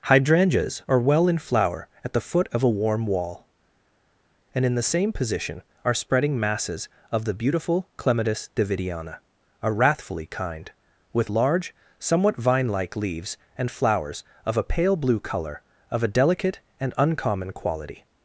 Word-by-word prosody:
Hydrangeas 155 +7 +5
are 130 -1 +5
well 145 +8 +5
in 175 -1 +3
flower 125 -9 0 0.2
at - - -7
the - - +2
foot 175 +1 0
of 120 +2 -1
a 130 - +6
warm 110 +1 +1
wall, 90 -4 -3 1.1
and 130 - +1
in 125 -1 +2
the 120 - +1
same 180 - +2
position 130 - -3 0.2
are 120 - +3
spreading 130 +3 +1
masses 105 -1 -2 0.2
of 110 -1 -1
the 105 -2 -1
beautiful 170 - 0
Clematis 115 -3 0
Davidiana, 95 -7 -3 0.4
a 110 - 0
wrathfully 110 - +2
kind, 80 -2 -7 0.4
with 115 -3 0
large, 140 - +1 0.2
somewhat 190 +6 +3
vine 125 +1 +2
like 95 -3 -3
leaves, 95 -2 -4 0.2
and 125 -2 -2
flowers 90 -10 0 0.2
of - - -1
a - - +3
pale 190 +3 +1
blue 125 -7 +2
colour 75 -6 -6 0.3
of 120 0 -2
a 115 - +2
delicate 180 - +2 0.2
and 135 -3 -3
uncommon 105 - 0
quality. 75 -2 -6
120 Hz, 155 wpm, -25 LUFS, 105-145 Hz, 1.1 s, a